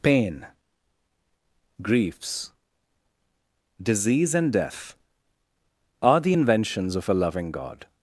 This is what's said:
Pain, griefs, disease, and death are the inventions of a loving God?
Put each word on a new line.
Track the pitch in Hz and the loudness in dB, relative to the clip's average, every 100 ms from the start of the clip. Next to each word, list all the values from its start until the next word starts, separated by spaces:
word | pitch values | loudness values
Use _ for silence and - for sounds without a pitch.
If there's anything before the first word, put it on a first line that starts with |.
Pain, | 151 139 104 71 - _ _ _ _ _ _ _ _ _ _ _ _ - | 4 2 0 -6 -16 _ _ _ _ _ _ _ _ _ _ _ _ -12
griefs, | 98 120 92 - - - - _ _ _ _ _ _ _ _ _ _ _ _ _ | 0 0 0 -6 -12 -12 -12 _ _ _ _ _ _ _ _ _ _ _ _ _
disease, | 95 104 107 135 170 | -2 0 2 0 2
and | 170 165 | 0 2
death | 107 71 - - - _ _ _ _ _ _ _ _ _ _ | 0 -2 -8 -18 -20 _ _ _ _ _ _ _ _ _ _
are | 123 156 | 4 4
the | 170 | 2
inventions | 175 123 110 107 - 92 | 2 4 2 2 -4 -4
of | 92 95 | -4 0
a | |
loving | 92 87 87 85 | 0 0 -2 -6
God? | 71 65 58 - _ | -8 -12 -14 -20 _